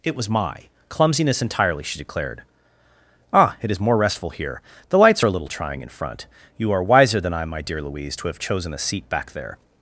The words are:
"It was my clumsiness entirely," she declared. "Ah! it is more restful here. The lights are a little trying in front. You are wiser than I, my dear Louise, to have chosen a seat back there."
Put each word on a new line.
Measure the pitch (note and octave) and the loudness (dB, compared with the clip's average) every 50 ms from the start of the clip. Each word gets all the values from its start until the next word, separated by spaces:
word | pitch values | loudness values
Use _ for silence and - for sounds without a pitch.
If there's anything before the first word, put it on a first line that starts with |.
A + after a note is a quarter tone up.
| - | -4
"It | E3+ B2 | -4 -4
was | A#2+ A#2 | -4 -4
my | G#2 A2 A2 G2 D2 - - - _ _ _ _ _ | -2 0 0 0 -2 -6 -10 -18 _ _ _ _ _
clumsiness | - - D#3 D#3+ D3+ - D#3+ C#3+ B2+ - B2 | 0 2 2 4 4 2 2 2 2 0 -2
entirely," | A2 - - G2+ F2+ D#2+ D2 D2 | -4 0 2 2 2 0 -2 -6
she | - - D#2+ | -10 -10 -10
declared. | C#2+ - - E2+ D2 C2 A1+ A#1 - _ _ _ _ _ _ _ _ _ _ _ _ _ _ _ _ _ | -10 -8 -6 -6 -6 -6 -8 -12 -18 _ _ _ _ _ _ _ _ _ _ _ _ _ _ _ _ _
"Ah! | - G3 F3 - - - | 4 4 4 4 2 -6
it | - G#2 | -4 -4
is | G2+ F2 | -2 0
more | G2+ A2+ A#2+ | 2 2 4
restful | G#2+ G#2+ G2+ - - - E2 | 4 2 0 0 -4 -8 -10
here. | - - D#2+ C#2 B1+ - _ - - - _ _ | -8 -8 -10 -10 -10 -12 _ -20 -20 -20 _ _
The | - | 6
lights | F#3+ G#3+ A3+ G#3+ - | 6 8 6 6 4
are | - | 2
a | G#2+ | 2
little | F#2 F2+ D2+ C2+ | 2 0 -6 -8
trying | - - E2 D2 C#2 C2+ | -8 -8 -6 -8 -6 -10
in | B1 A#1+ | -12 -14
front. | - - D#2+ C2 A1+ - - - _ - - _ _ | -10 -10 -8 -8 -8 -12 -18 -20 _ -20 -20 _ _
You | - A2+ G#2+ | -4 0 0
are | G2+ F#2 | 2 2
wiser | F#2 F#2+ B2 C3+ C#3 A2+ G#2+ G#2 | 4 6 8 8 8 6 4 -2
than | E2+ F2+ E2+ | -2 -2 -4
I, | E2 E2 | -4 -6
my | D#2+ D#2+ D#2 | -6 -8 -10
dear | D2 - E2 D#2 | -8 -8 -8 -6
Louise, | D2 C#2+ C#2+ D2 C#2+ C#2+ - | -6 -8 -8 -8 -8 -10 -10
to | - - | -6 -6
have | E2+ D#2 | -8 -6
chosen | - - - G#2 F#2 F2 E2 D2 | -6 -6 -4 -4 -4 -4 -6 -8
a | |
seat | - - - G#2 G2 - _ | -6 -6 -6 -6 -6 -6 _
back | - D2+ - - | -6 -6 -6 -8
there." | - - B1+ - - _ _ _ _ _ | -12 -12 -12 -12 -14 _ _ _ _ _